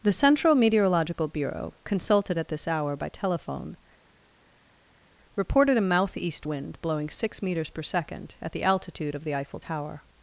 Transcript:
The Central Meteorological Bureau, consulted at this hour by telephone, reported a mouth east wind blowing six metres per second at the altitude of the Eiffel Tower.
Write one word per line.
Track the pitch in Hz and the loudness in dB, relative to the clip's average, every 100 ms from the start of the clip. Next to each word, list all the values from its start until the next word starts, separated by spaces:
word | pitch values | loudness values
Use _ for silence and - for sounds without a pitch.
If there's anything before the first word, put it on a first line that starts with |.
The | 208 | 2
Central | 190 285 294 330 | 4 6 6 6
Meteorological | 285 226 220 196 175 160 170 156 | 6 6 4 4 2 0 -2 -4
Bureau, | 156 139 - - - | -2 -4 -4 -8 -10
consulted | - 196 - 208 196 | -4 -4 4 2 2
at | 165 160 | -4 -4
this | 151 - | -6 -2
hour | 160 147 | -2 -2
by | 143 147 | -4 -8
telephone, | - 190 170 - 139 135 170 _ _ _ _ _ _ _ _ _ _ _ _ _ _ _ - | -4 -2 -2 -4 -8 -8 -14 _ _ _ _ _ _ _ _ _ _ _ _ _ _ _ -6
reported | 190 277 277 247 | 2 4 6 4
a | |
mouth | 190 180 190 180 | 4 2 0 -2
east | 170 - 151 | -4 -4 -6
wind | 147 147 156 | -6 -8 -6
blowing | 165 151 151 | -4 -2 -2
six | - 214 - | -4 -4 -4
metres | 190 170 160 | -4 -2 -4
per | - | -6
second | 156 180 160 - - - | -4 -4 -4 -12 -12 -10
at | - | -8
the | - | -2
altitude | 190 190 - - 151 | 0 0 -2 -6 -6
of | 143 | -4
the | 160 143 | -4 -4
Eiffel | 143 - | -6 -10
Tower. | - 156 147 156 - _ | -6 -6 -6 -12 -18 _